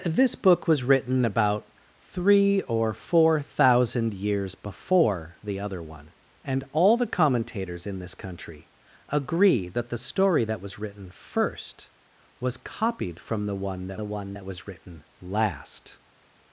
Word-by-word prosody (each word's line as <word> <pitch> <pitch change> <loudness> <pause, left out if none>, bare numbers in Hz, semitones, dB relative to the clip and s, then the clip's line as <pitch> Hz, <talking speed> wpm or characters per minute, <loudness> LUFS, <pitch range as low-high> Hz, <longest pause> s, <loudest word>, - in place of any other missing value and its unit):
This 200 +9 +3
book 180 -3 +4
was 155 -5 +3
written 130 -1 +3
about 105 -2 0 0.3
three 200 +1 +3
or 115 -1 0
four 160 - +3
thousand 120 -5 +2
years 100 -1 -2
before 100 - 0
the 100 -2 -4
other 100 -4 -6
one, 75 -1 -15 0.3
and 135 0 -2
all 190 +9 +5
the 245 - +1
commentators 115 - -1
in 100 -2 -5
this 90 -1 -8
country 85 -4 -11 0.4
agree 150 - +2
that 120 +5 -4
the 120 - -4
story 180 +4 +2
that 110 -3 -4
was 100 0 -10
written 100 -3 -9
first - - -4 0.5
was 125 0 -1
copied 220 - -4
from 105 -2 -4
the 100 -1 -3
one 95 -1 -5
that 95 +3 -7
the 105 - -5
one 100 -1 -6
that 100 -1 -10
was 95 +1 -9
written 85 -4 -13 0.2
last. 105 +3 -4
110 Hz, 150 wpm, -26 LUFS, 95-145 Hz, 0.5 s, all